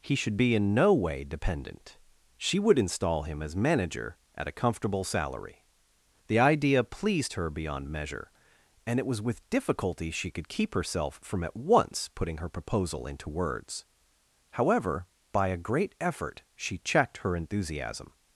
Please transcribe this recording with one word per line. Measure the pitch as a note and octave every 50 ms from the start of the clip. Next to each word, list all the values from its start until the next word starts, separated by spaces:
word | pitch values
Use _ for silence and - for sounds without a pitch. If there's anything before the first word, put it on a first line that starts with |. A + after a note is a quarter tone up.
He | - - C#3
should | C3 - A2+ G#2
be | G2+ B2 B2 A#2
in | G#2+ G2+ G2+ G2+
no | A#2+ E3 G#3 G3
way | C#3 F2+ D#2+ D2 C2+ C#2
dependent. | C#2 D2 D2 - - E2+ C#2+ B1+ - G1+ - _ - - - - - _ _ _ _ _
She | _ - - -
would | G3 G3+ A3+ G3+ C3
install | G2+ E2+ - - G#2 E2+ E2 D2+ D2
him | D2+ D#2 D2 D#2
as | D2+ D#2
manager | F#2+ A2 D3 E3+ B2+ F#2 D#2+ - A#1 A1+ A1 - _ _ _ _
at | - D2+
a | D2+ -
comfortable | - - A#2+ A2 - - G#2+ F#2+ F#2+ F#2
salary. | - - F#2+ D2+ C2+ C2 G#1 G1+ G1+ - _ _ _ _ _ _ _ _ _ _ _ _ _ _
The | - G#2+ A2+
idea | B2+ C#3+ D#3+ D3+ C#3+ C#3+ C#3 B2+ A#2
pleased | - - - - A3 G3+ D#3+ A#2+ - -
her | - E2+ D#2+
beyond | D2 D#2+ D#2+ D2+ C#2+ C2+ C#2 C#2+
measure, | D#2 D2+ D2 D2 D2 G1+ - - _ _ _ _ _ _ _ _ _ _ _
and | A2+ A#2+ B2+
it | A2
was | C3 B2+ G#2
with | G#2+ A#2+ A2+ - _ _
difficulty | - C4+ - - C3+ - - F#2 E2 - E2 E2
she | E2 - - F2
could | - F2 D#2+ _
keep | - - G#3+ - -
herself | G2 E2 - - F2 D2+ C#2 - -
from | - - - F#2 E2+
at | - _
once | A2 C3 F3 A#3 - - - - - - - _
putting | - - E2+ D#2+
her | D#2 E2+ E2
proposal | - F2 - - - G#2+ F#2 E2 D#2+ B1+ A#1+
into | C#2 C#2 - - -
words. | D2 E2+ F2+ D#2 A#1+ - - - - - - _ _ _ _ _ _ _ _ _ _ _ _ _
However, | - - A#2+ D#3+ A3+ A#3+ - F#2 C#2+ D#2+ F2+ _ _ _ _ _
by | - G2+ G2 F#2
a | F#2
great | F2 F2 - A2+ D#3 G3+ - _ _
effort, | E3+ F3+ E3 - E2 C2 - - _ _ _
she | - - - G2 -
checked | _ - - D#3+ C3 - -
her | - - F#2+ F2
enthusiasm. | E2+ E2 - G2+ G#2 F#2+ D#2 D#2+ C#2+ B1+ A1+ A1+ - - - _ _ _ _ _